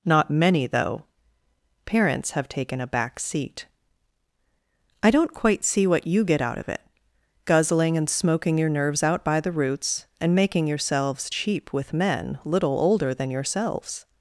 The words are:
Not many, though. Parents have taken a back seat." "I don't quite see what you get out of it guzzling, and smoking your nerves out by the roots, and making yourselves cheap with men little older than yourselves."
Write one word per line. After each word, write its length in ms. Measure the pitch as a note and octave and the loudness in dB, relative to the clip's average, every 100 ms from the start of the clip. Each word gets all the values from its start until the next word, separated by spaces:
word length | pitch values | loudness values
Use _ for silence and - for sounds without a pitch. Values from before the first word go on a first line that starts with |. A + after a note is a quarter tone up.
Not 280 | F3 D#3 - | 4 2 4
many, 340 | D3+ F3 E3+ | 2 4 2
though. 400 | B2 A#2+ F2 - - _ _ _ _ _ _ _ | 2 -2 -2 -6 -12 _ _ _ _ _ _ _
Parents 460 | - A3+ F#3+ B2+ - | -2 0 2 0 -4
have 180 | D3 C3 | -6 -6
taken 320 | - B2+ C3 | -8 -6 -6
a 60 | B2+ | -4
back 320 | B2 A#2 - | -4 -4 -8
seat." 480 | - D#3 C3+ - - _ _ _ _ _ _ _ _ _ _ _ _ _ | -6 -6 -6 -12 -20 _ _ _ _ _ _ _ _ _ _ _ _ _
"I 80 | G#3 | 4
don't 200 | C#4 E4 | 4 0
quite 320 | - A3+ G3+ | 0 0 2
see 220 | - - | 0 2
what 220 | F#3+ E3+ D#3+ | 2 2 2
you 180 | F#3+ | 0
get 160 | F#3+ D3 | 2 0
out 180 | A#2+ A#2 | 0 -6
of 120 | - | -8
it 100 | - _ _ _ _ _ _ | -10 _ _ _ _ _ _
guzzling, 540 | - D#3+ D#3+ E3 E3 E3 | 2 2 4 2 2 2
and 120 | D3+ | 0
smoking 480 | - E3+ D#3+ D#3+ D#3+ | 0 0 2 2 0
your 120 | D#3+ | 2
nerves 340 | D3 C#3+ D3 | 0 0 0
out 220 | D#3 F3 | 0 0
by 160 | - D#3 | 0 0
the 100 | F3 | 0
roots, 540 | E3 C3+ C#3 - - - _ | -2 -2 -2 -6 -8 -10 _
and 120 | E3+ | 2
making 340 | F3+ G3 F3 D#3 | 2 2 0 0
yourselves 640 | D3 - C#3+ C#3 C3 - | -2 -2 0 0 -4 -8
cheap 460 | - G#3 G3+ - | -6 -4 -4 -4
with 220 | C#3 C#3 | -6 -4
men 420 | D#3 F#3+ B2 B2 C#3 | -2 0 -2 -4 -8
little 340 | D3+ F3+ D3+ C3+ | -2 0 0 2
older 360 | E3+ G#3+ C#3 | 2 2 0
than 160 | B2+ C3 | -2 -4
yourselves." 760 | C3 C#3 F#3+ G#3+ - - - _ _ | -4 -4 -4 -4 -6 -8 -14 _ _